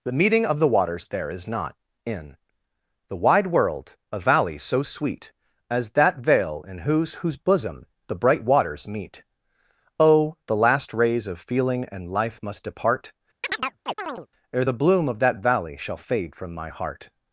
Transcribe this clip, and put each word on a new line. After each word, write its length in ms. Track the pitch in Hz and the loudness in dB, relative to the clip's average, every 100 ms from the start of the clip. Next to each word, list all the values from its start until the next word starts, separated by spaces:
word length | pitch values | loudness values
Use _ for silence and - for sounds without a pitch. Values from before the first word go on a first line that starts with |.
The 160 | 123 131 | -4 2
Meeting 280 | 202 226 226 | 2 2 2
of 100 | 151 | 2
the 160 | 156 | 4
Waters 340 | 107 87 87 - | 4 2 -4 -6
THERE 200 | 98 73 | -6 -4
is 180 | 90 101 | -6 -6
not 300 | 113 78 - _ _ - | -6 -6 -10 _ _ -8
in 280 | 98 73 69 _ _ _ _ _ _ _ | -8 -10 -18 _ _ _ _ _ _ _
the 80 | |
wide 300 | 92 107 180 | 0 4 4
world 520 | 190 165 98 73 - _ _ | 4 2 2 -2 -10 _ _
a 80 | 104 | -2
valley 380 | 107 151 95 76 | 2 2 0 -4
so 240 | - 135 | -2 -2
sweet 500 | 143 - 147 - - _ _ _ _ | -2 -6 -6 -6 -14 _ _ _ _
As 220 | 120 117 | -4 0
that 260 | - 156 170 | 2 2 2
vale 460 | 127 131 87 73 | 2 2 2 -6
in 160 | 87 92 | -10 -6
whose 340 | 87 156 160 | 0 0 0
whose 240 | - 170 143 | -4 -4 -2
bosom 480 | - 190 107 69 - _ - | 0 2 0 -8 -16 _ -8
the 80 | |
bright 280 | 92 120 139 | 2 2 2
waters 440 | 110 139 87 73 - | 4 2 2 -6 -8
meet; 360 | 107 87 - _ _ _ _ _ _ _ - | -8 -8 -14 _ _ _ _ _ _ _ 2
Oh! 380 | 156 156 156 - - | 6 6 4 -6 -4
the 80 | |
last 360 | 107 117 139 - | 2 4 2 -2
rays 360 | 110 117 117 101 | 0 2 2 -4
of 120 | 87 | -10
feeling 460 | - 127 127 123 - | -2 0 0 -2 -6
and 200 | 98 87 | -10 -4
life 300 | 98 113 - | -2 -2 -6
must 220 | 104 104 | -10 -8
depart, 500 | 104 - 110 127 - _ _ _ - 392 254 _ 277 311 349 233 143 _ _ | -12 -2 0 0 -6 _ _ _ -6 -6 -6 _ -10 -8 -8 -10 -14 _ _
Ere 120 | 127 | -2
the 120 | 131 | 0
bloom 340 | 113 151 190 147 | 2 2 4 0
of 120 | 110 | 2
that 220 | 123 117 | 0 2
valley 360 | 123 123 82 71 | 0 0 -2 -10
shall 180 | - 85 | -10 -10
fade 400 | - 120 82 - | -4 -4 -4 -8
from 180 | 90 | -10
my 140 | 85 80 | -8 -10
heart. 440 | - 85 71 - _ _ | -8 -8 -8 -20 _ _